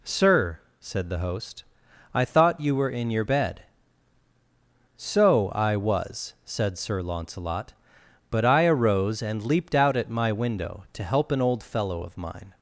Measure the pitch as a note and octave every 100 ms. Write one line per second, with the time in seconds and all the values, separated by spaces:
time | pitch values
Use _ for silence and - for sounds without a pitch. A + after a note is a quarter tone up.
0 | - - F#3+ F3 F2+ D#2+ _ _ - G2
1 | F2 F2 F2+ F#2+ - - - _ _ -
2 | _ B2+ B2+ D#3+ E3 E3 D3 C3+ C3+ B2
3 | A#2 A2 G#2+ C#3 G2+ F2 - _ _ _
4 | _ _ _ _ _ _ _ _ _ _
5 | - G#3 G#3 C3 G2 G#2+ G#2+ G#2 G#2 F#2+
6 | F2+ - - _ - - G#2 F#2 - G2
7 | F2 E2+ E2 - F2 E2+ - _ _ _
8 | _ _ _ A2+ A#2+ C#3+ E3+ D3 A2+ G2
9 | G2 A2 G#2+ A2 G#2+ E3 - C#3+ C#3 B2+
10 | A2 A#2 A2+ G#2+ A#2+ G#2 E2+ F#2 - -
11 | F2+ C3+ D3+ C3+ B2+ A#2+ - A#2 G2 F2
12 | E2 - E2+ F2+ G2 _